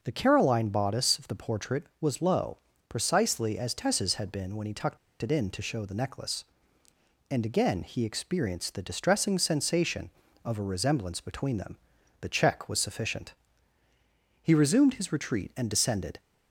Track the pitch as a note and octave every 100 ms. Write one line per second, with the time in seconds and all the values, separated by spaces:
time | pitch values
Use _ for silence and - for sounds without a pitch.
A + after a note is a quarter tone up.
0 | - - B3+ C#4+ D#3 A#2 A2 G#2 G2+ A2+
1 | - - - G#2+ - A2 - C#3 - _
2 | D#3 B2 F3 D#3 - - _ _ _ A#2
3 | - F3 A3+ - A2 G2 B2 - C4+ B3+
4 | G3+ - G2 G2 F#2 G#2+ G#2+ G#2 D3+ -
5 | _ _ A2+ D#3 G2 - - A2+ G2 G2
6 | C3+ - - - - _ _ _ _ _
7 | _ _ _ C3 A2 F#3+ A#3 F#2+ D#2+ -
8 | A2 - - F3+ A2+ F2 - - F2+ -
9 | - G#3 - F#3 - D3+ - E3+ E3 -
10 | F2 _ _ _ A#2+ G#2+ G2+ F#2 C3 D3
11 | F2+ F2 - - C#3 A2 - - _ _
12 | _ _ F2+ - D3+ - - G#2+ - -
13 | A2+ - - - _ _ _ _ _ _
14 | _ _ _ _ - D#3 C#3+ A3 C#4+ -
15 | F#3 D3+ - A2 - - A2+ G2+ - G#2
16 | E2+ - _ _ _